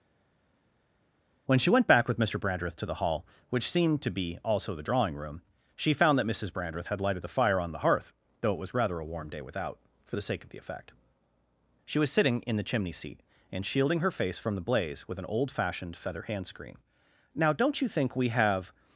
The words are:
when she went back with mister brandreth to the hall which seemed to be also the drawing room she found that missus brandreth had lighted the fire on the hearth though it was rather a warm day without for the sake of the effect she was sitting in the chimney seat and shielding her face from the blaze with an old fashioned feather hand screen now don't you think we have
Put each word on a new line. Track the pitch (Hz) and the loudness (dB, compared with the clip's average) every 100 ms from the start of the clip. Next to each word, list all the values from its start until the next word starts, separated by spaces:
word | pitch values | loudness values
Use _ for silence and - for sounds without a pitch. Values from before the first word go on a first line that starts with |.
| _ _ _ _ _ _ _ _ _ _ _ _ _ _ - | _ _ _ _ _ _ _ _ _ _ _ _ _ _ 2
when | 131 | 4
she | - | 6
went | 240 233 | 4 6
back | 127 117 | 6 6
with | 113 | 0
mister | 110 98 | 0 0
brandreth | 98 92 85 | -2 -2 -4
to | - | -4
the | 80 80 | -6 -2
hall | 90 76 - _ _ | 0 -2 -6 _ _
which | 131 - | -2 0
seemed | 175 170 147 | 2 2 2
to | - | 0
be | 95 87 85 | -2 -4 -4
also | 110 101 - | 0 0 0
the | 80 | -6
drawing | 76 127 101 | 0 2 2
room | 73 76 76 _ _ _ - | -2 -8 -10 _ _ _ -4
she | 156 | 0
found | 147 165 139 | 4 4 4
that | 107 | 2
missus | 107 98 | -2 -4
brandreth | 95 87 80 - | -4 -4 -6 -6
had | 101 | -2
lighted | 98 92 | 0 -2
the | 87 - | -2 2
fire | 117 95 | 4 4
on | 85 | 0
the | 76 | -2
hearth | 160 123 - _ _ _ | 0 0 -2 _ _ _
though | 113 | -2
it | 85 | -2
was | 90 | -2
rather | 123 107 85 | -2 0 -2
a | |
warm | 78 82 76 | -6 -8 -8
day | 78 | -10
without | 64 95 82 - _ _ _ | -8 -6 -6 -8 _ _ _
for | |
the | 101 | -6
sake | - 92 | -4 -6
of | - | -6
the | - | -16
effect | - - - - _ _ _ _ _ _ _ _ | -12 -12 -14 -20 _ _ _ _ _ _ _ _
she | - 151 | -4 2
was | 151 | 4
sitting | - 151 120 | 4 4 2
in | - 107 | 0 -2
the | |
chimney | 98 117 92 | 0 -2 -2
seat | 82 76 - _ _ _ | -4 -10 -12 _ _ _
and | 95 95 | -6 -2
shielding | 135 139 170 | 2 2 2
her | 180 | 0
face | - 95 95 | -2 -4 -2
from | 113 | -4
the | 98 | -4
blaze | 87 123 82 71 - | 0 0 0 -6 -8
with | 82 | -8
an | 92 | -4
old | 113 135 | -2 -2
fashioned | - 92 - 87 82 | -2 -2 -4 -10 -8
feather | 95 85 | -8 -8
hand | - 104 92 | -6 -6 -6
screen | - 65 50 _ _ _ _ _ | -10 -16 -16 _ _ _ _ _
now | - 156 | 0 0
don't | 147 262 285 | 4 0 2
you | 254 | -2
think | - 131 131 | 0 0 2
we | 123 | 0
have | 117 107 95 92 _ _ | 4 4 2 -2 _ _